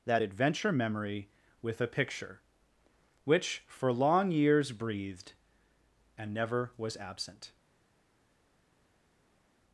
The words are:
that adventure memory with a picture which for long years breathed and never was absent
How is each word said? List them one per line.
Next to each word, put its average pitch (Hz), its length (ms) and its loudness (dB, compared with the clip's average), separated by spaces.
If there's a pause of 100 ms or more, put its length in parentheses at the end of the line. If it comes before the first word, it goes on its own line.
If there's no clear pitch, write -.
that 113 180 4
adventure 123 500 0
memory 107 560 -2 (340)
with 113 200 -4
a 117 60 0
picture 98 520 -6 (880)
which - 420 2
for - 240 0
long 165 400 4
years 147 400 4
breathed 101 640 -8 (840)
and 107 160 -8
never 120 440 0
was 110 180 -6
absent - 560 -12 (2250)